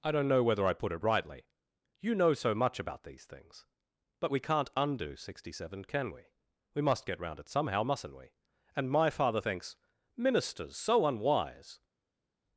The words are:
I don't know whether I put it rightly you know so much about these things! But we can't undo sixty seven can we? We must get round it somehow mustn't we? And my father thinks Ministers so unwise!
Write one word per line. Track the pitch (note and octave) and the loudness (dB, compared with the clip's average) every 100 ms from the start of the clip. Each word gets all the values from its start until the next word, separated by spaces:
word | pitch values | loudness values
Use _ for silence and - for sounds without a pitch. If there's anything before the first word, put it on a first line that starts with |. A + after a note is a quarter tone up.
I | D3+ | 0
don't | D3+ C#3 | 2 4
know | C3 | 4
whether | A#2 G#2 | 4 4
I | F#2+ | 2
put | F2 G#2 | 2 -2
it | E2+ | 0
rightly | G#2+ G#2+ D#2+ C2+ _ _ _ _ _ _ | 2 2 0 -16 _ _ _ _ _ _
you | G#3 G#3+ | -2 4
know | E3+ | 4
so | C#3+ A#2+ | 4 2
much | G#2+ B2 - | 2 2 0
about | F2+ C#2 | -8 -10
these | D#2+ C2+ - | -14 -18 -18
things! | C2+ - - _ _ _ _ _ _ | -20 -20 -20 _ _ _ _ _ _
But | C#3+ | -2
we | C3+ | -2
can't | - D#3 C3+ - | 2 0 0 -2
undo | C#3+ C3 D2+ | -2 -2 -6
sixty | C#2 - - F2 | -8 -14 -12 -14
seven | - E2 G2 | -10 -10 -10
can | F#2 C#3+ B2 | -6 -4 -4
we? | C2 _ _ _ _ _ | -8 _ _ _ _ _
We | D3 | -2
must | D3 B2 - | 0 0 -2
get | F2+ | -6
round | F2 D2+ | -6 -8
it | - | -4
somehow | C#3+ D3+ G2 | -2 0 0
mustn't | A#2 C#3+ - | 0 -4 -6
we? | C3 - _ _ _ _ | -16 -20 _ _ _ _
And | - C3 | -6 0
my | D3 D#3+ | 2 2
father | - C3 A2 | 2 2 2
thinks | G#2+ F2+ - - _ _ _ - | -2 -4 -8 -18 _ _ _ -2
Ministers | B3+ A#3 - - D2+ - | 0 0 -2 -8 -10 -6
so | - A#3 D3+ | 2 2 2
unwise! | A#2 A#2+ C3+ C#2+ - - - _ _ _ _ _ _ _ | 0 2 2 0 -8 -20 -20 _ _ _ _ _ _ _